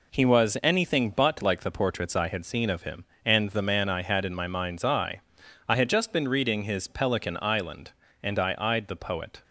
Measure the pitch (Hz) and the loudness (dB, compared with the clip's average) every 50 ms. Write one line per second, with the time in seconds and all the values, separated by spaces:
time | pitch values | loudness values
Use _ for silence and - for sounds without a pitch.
0 | _ _ - - 131 127 123 120 113 107 104 - - 156 175 185 175 - - 139 | _ _ 2 4 6 8 8 8 6 4 0 0 0 2 2 2 0 0 2 0
1 | 123 107 95 - 131 156 156 - - 101 90 87 - 95 - - 104 92 - - | 0 0 2 2 2 2 2 2 2 2 0 2 -2 -6 -2 0 0 0 0 -2
2 | 90 - - 92 - - 104 92 85 - - 117 117 107 90 85 - - 76 - | -6 -2 -2 -2 -2 -2 -4 -8 -8 -4 -4 -2 0 0 -2 -4 -6 -10 -10 -12
3 | - _ _ _ _ 113 110 110 107 101 101 107 98 101 101 101 101 98 92 90 | -16 _ _ _ _ 2 4 4 2 0 -2 -2 0 0 0 0 0 0 -2 -4
4 | 90 92 101 95 95 92 90 87 87 90 90 90 90 90 87 85 - 127 143 117 | -2 0 0 0 0 -2 -4 -4 -4 -4 -2 -4 -4 -4 -4 -4 -2 -2 0 0
5 | 90 - - - _ _ _ _ - - - _ _ - 113 120 127 123 - 214 | -2 -4 -8 -12 _ _ _ _ -20 -20 -20 _ _ 0 2 2 4 2 2 0
6 | 226 - - 170 147 127 131 135 135 120 107 104 101 104 104 95 - - _ - | 0 0 -2 -2 0 0 0 0 0 0 0 -2 -2 -4 -4 -4 -6 -8 _ -2
7 | 135 127 120 107 - 98 85 - - 107 110 107 90 78 76 - - - _ _ | 0 0 0 0 -2 -4 -6 -2 -2 -2 -2 -2 -2 -6 -10 -12 -16 -20 _ _
8 | _ _ _ _ - 107 101 98 92 92 - - 104 110 117 113 104 - 92 - | _ _ _ _ -6 -2 0 0 0 0 -2 -2 -2 -2 -2 -2 -2 -6 -10 -10
9 | - - 92 80 - - - - _ _ | -6 -6 -6 -6 -6 -10 -14 -20 _ _